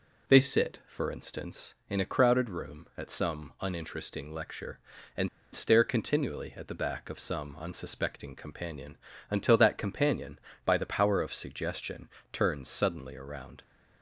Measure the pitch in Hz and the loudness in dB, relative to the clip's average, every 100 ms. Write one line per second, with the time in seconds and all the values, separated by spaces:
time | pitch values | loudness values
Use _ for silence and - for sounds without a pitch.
0 | _ _ _ 135 135 117 - - - - | _ _ _ 8 8 2 2 -4 -18 -6
1 | 78 73 - 78 82 - - - _ 101 | -4 -4 -8 -8 -8 -8 -12 -14 _ -2
2 | 95 - 123 123 120 85 71 76 - - | 0 4 6 4 2 -4 -8 -12 -12 -10
3 | 78 - 90 78 73 - 98 87 82 80 | -6 0 0 0 -8 -6 -4 -2 -4 -6
4 | - - 71 78 78 - - - - - | -6 -6 -6 -8 -8 -8 -10 -10 -18 -20
5 | - - 95 _ _ - - 113 117 113 | -12 -2 -2 _ _ -8 6 6 6 0
6 | - 151 120 71 71 - 78 80 73 71 | 2 0 0 -4 -8 -10 -10 -4 -4 -4
7 | - 80 - 82 73 76 85 - - - | -8 -6 -2 -4 -4 -8 -8 -6 -6 -2
8 | 82 - 71 67 - - 87 73 67 71 | -4 -4 -12 -10 -12 -8 -6 -6 -10 -14
9 | - - - 104 - 113 113 - 104 - | -18 -20 -2 0 6 8 6 4 -6 0
10 | 147 110 69 - - - - 90 87 - | 0 0 -6 -12 -20 -4 0 2 0 2
11 | 104 98 78 - 71 - 82 - - - | 2 2 0 -4 -6 -4 -4 -4 -8 -10
12 | - - _ - 98 73 65 - 98 85 | -12 -20 _ 0 2 2 -4 0 0 0
13 | 67 67 69 71 67 73 _ _ _ _ | -10 -10 -10 -10 -10 -16 _ _ _ _